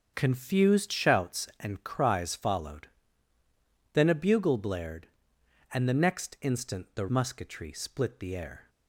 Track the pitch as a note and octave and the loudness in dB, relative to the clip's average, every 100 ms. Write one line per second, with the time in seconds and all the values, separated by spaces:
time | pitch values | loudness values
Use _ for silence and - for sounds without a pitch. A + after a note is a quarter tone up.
0 | _ - C3+ B2+ - F#3+ G3 G3+ - - | _ -2 0 0 0 4 6 4 2 0
1 | D#3 A2+ F2 - - _ A2 G2 - - | 4 4 2 -8 -10 _ -8 -8 -10 0
2 | C3 F#2+ F2 - A2+ F#2+ D#2 D2+ - _ | 2 2 -2 -4 -2 -2 -4 -14 -18 _
3 | _ _ _ _ _ _ _ _ _ D3+ | _ _ _ _ _ _ _ _ _ 2
4 | D#3 D#3 F3+ A3 F#3 B2 G2+ F2+ E2 D#2+ | 4 2 2 2 4 0 -2 -4 -6 -10
5 | - _ _ _ _ _ _ C3 B2+ C3 | -16 _ _ _ _ _ _ -2 2 4
6 | F3+ - - - C#3 B2 - F#2 - - | 2 0 -14 -6 -2 -2 -4 -8 -8 -6
7 | F#2+ B2+ B2 - - - D#2+ - - - | 0 0 0 -6 -14 -12 -12 -12 -12 -4
8 | A#2+ - F#2 F#2 D#2 D#2+ _ _ | -4 -4 -8 -8 -8 -14 _ _